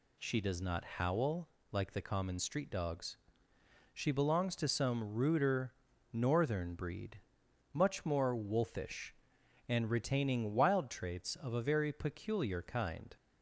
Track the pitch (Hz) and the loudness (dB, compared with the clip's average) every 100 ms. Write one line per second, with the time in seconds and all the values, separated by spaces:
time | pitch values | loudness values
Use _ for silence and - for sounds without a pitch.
0 | _ _ - 113 98 87 92 87 - - | _ _ -2 0 0 -2 0 -2 -4 -2
1 | 90 98 139 170 165 _ _ 101 95 101 | 0 2 0 -2 -8 _ _ -2 -2 -4
2 | - 98 95 90 - 151 139 95 85 85 | -2 -2 0 -2 -4 -6 -4 -2 -2 -4
3 | - - - _ _ _ _ - _ - | -10 -14 -20 _ _ _ _ -20 _ -4
4 | 156 139 143 165 190 - 147 - 131 120 | 0 2 2 2 0 0 -2 2 2 2
5 | 107 107 139 165 139 131 131 _ _ _ | -2 2 4 4 4 2 -2 _ _ _
6 | _ 117 123 160 147 101 87 87 87 90 | _ 0 4 4 4 2 -2 -4 -4 -4
7 | 104 - _ _ _ _ _ 147 190 - | -8 -14 _ _ _ _ _ 2 2 2
8 | 160 143 131 120 104 110 113 - 76 - | -2 2 2 0 0 0 0 -2 -6 -8
9 | - - _ _ _ _ - 120 110 117 | -12 -16 _ _ _ _ -2 0 2 0
10 | - 139 139 123 110 107 156 202 131 - | 2 0 2 0 0 4 4 4 0 -6
11 | 90 87 - - 135 117 120 151 151 143 | -4 -4 -6 -8 -4 -2 2 2 0 -2
12 | 147 - - 214 120 90 - 120 98 82 | -6 -4 -4 0 0 -2 -2 -2 -2 -4
13 | - - _ _ | -10 -18 _ _